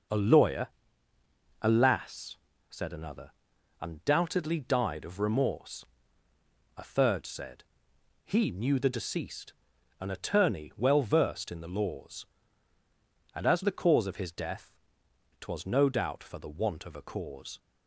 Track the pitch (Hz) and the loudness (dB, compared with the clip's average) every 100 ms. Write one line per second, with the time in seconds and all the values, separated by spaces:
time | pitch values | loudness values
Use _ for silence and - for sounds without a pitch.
0 | _ 107 101 151 98 69 127 _ _ _ | _ 0 8 8 8 2 -6 _ _ _
1 | _ _ _ _ _ _ 113 113 131 101 | _ _ _ _ _ _ 2 6 6 4
2 | - - - - _ _ _ - 82 80 | -4 -14 -14 -16 _ _ _ -8 -6 -6
3 | 80 69 71 _ _ _ _ _ 90 78 | -8 -10 -16 _ _ _ _ _ -10 -4
4 | - 147 175 180 156 165 127 127 107 76 | 0 2 2 -2 -2 -4 0 0 0 -2
5 | - 90 107 117 123 76 - - - _ | -8 -2 0 2 0 -2 -10 -16 -18 _
6 | _ _ _ _ _ _ _ - - - | _ _ _ _ _ _ _ -16 -4 2
7 | 131 92 - - 67 62 - _ _ _ | 2 2 -6 -10 -12 -14 -20 _ _ _
8 | _ _ - 220 175 90 120 139 131 117 | _ _ -2 0 0 -2 0 2 2 0
9 | - 180 101 - - _ _ _ _ _ | -4 -6 -6 -12 -16 _ _ _ _ _
10 | 95 95 - 202 175 85 76 - 123 147 | -6 -6 0 2 2 0 -10 -2 2 4
11 | 113 160 107 - - 85 82 95 101 71 | 4 2 2 -2 -10 -8 -6 -2 -2 -4
12 | - - - _ _ _ _ _ _ _ | -12 -18 -18 _ _ _ _ _ _ _
13 | _ _ _ - 98 170 196 - 175 143 | _ _ _ -2 0 2 0 2 4 4
14 | 95 - 90 - 80 95 - _ _ _ | 2 -4 -6 -4 -6 -6 -10 _ _ _
15 | _ _ _ _ - 82 95 123 143 123 | _ _ _ _ -8 -6 0 2 4 2
16 | 82 - - 82 78 78 107 80 87 73 | -2 -6 -12 -10 -10 -2 -2 -2 -10 -12
17 | - 107 80 69 - - _ _ | -8 -8 -6 -10 -14 -16 _ _